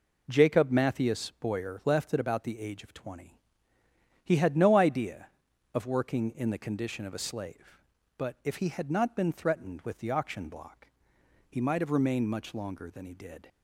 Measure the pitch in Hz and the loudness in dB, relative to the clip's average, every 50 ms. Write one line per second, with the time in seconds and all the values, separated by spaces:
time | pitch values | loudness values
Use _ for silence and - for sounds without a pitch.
0 | _ _ _ _ _ - 123 139 151 160 - 170 147 131 127 127 131 135 - - | _ _ _ _ _ -2 6 6 6 8 8 4 4 6 4 4 4 2 0 0
1 | 135 120 110 - - - _ _ - 113 104 95 92 95 92 101 _ 143 147 156 | 0 0 0 -2 -6 -12 _ _ -4 -2 -2 -2 -4 -6 -10 -4 _ 2 2 2
2 | - - - 143 120 123 113 113 - 120 110 113 107 107 101 98 - - _ - | 0 0 -2 -2 0 0 -2 -2 -4 -6 -8 -6 -8 -8 -8 -10 -14 -18 _ -16
3 | - 104 92 87 87 85 - _ _ _ _ _ _ _ _ _ _ _ _ _ | -14 -14 -14 -14 -16 -20 -20 _ _ _ _ _ _ _ _ _ _ _ _ _
4 | _ _ _ _ _ - 180 143 175 165 143 156 180 208 214 202 185 156 123 127 | _ _ _ _ _ 2 4 4 4 2 4 6 6 8 8 8 6 6 2 0
5 | 117 92 - - - - _ _ _ _ _ _ _ _ - 123 113 127 127 127 | -4 -4 -6 -12 -18 -20 _ _ _ _ _ _ _ _ -4 -4 -2 0 0 0
6 | 123 - - 123 113 113 113 - 123 113 104 98 - 113 107 101 117 117 - - | 0 0 -2 -2 -2 -2 -4 -2 -2 -2 -2 -2 -4 -6 -4 -4 -6 -8 -8 -10
7 | 104 98 98 107 - - - 113 98 85 - - - - - _ _ _ _ _ | -10 -10 -8 -8 -8 -8 -6 -8 -10 -10 -12 -18 -20 -20 -20 _ _ _ _ _
8 | _ _ _ - 139 123 - _ _ 147 - - 190 170 - - 160 139 160 202 | _ _ _ -8 -8 -8 -8 _ _ -6 -4 -2 -4 -4 -2 -4 -4 -2 2 2
9 | 233 240 - - 185 170 156 - - 165 160 - 120 95 90 - - 117 107 _ | 2 0 0 0 0 0 -2 0 0 0 0 0 -4 -12 -12 -10 -8 -10 -8 _
10 | - 113 127 156 156 - - 101 85 78 - 78 78 76 - _ - _ _ _ | -4 -2 -2 -2 -2 -4 -8 -10 -10 -10 -10 -14 -16 -18 -20 _ -20 _ _ _
11 | _ _ _ _ _ _ _ _ _ _ - 131 120 139 156 175 170 143 147 143 | _ _ _ _ _ _ _ _ _ _ -4 -2 0 0 0 -2 0 2 2 2
12 | 131 131 127 127 117 107 110 107 - - - 110 101 98 95 - 85 85 - 98 | 4 2 2 0 0 0 -2 -4 -6 -8 -10 -8 -8 -8 -8 -10 -12 -14 -12 -14
13 | 92 90 90 92 101 87 82 80 - - _ _ | -14 -14 -14 -16 -16 -16 -16 -18 -20 -20 _ _